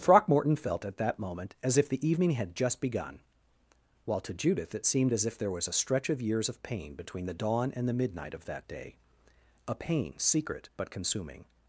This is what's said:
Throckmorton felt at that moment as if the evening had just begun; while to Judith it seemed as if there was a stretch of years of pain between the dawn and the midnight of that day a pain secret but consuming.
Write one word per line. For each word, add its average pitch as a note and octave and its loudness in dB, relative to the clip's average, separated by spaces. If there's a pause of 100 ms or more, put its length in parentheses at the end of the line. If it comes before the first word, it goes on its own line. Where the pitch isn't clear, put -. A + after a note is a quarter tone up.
Throckmorton D#3 8
felt F2 -2
at G2 -6
that A2+ 0
moment F#2 -6
as C3 4
if C#3 6
the C#3 -2
evening E3 4
had G#2 -2
just B2+ 0
begun; F2+ -4 (840)
while G#2 -2
to - -8
Judith A2 -2
it G#2+ -6
seemed C3 2
as A2 0
if A2+ -6
there G2+ -2
was E2+ -4
a F2 -2
stretch C3+ 0
of C3+ -2
years A2 0
of - -10
pain D2+ -8
between F2+ -8
the F2+ -6
dawn A2+ 0
and B2 -2
the B2 0
midnight E2 -4
of D#2+ -14
that C#2 -10
day - -12 (720)
a A#2 -4
pain A#2+ -4
secret - -2
but F#2+ -6
consuming. F2+ -6 (240)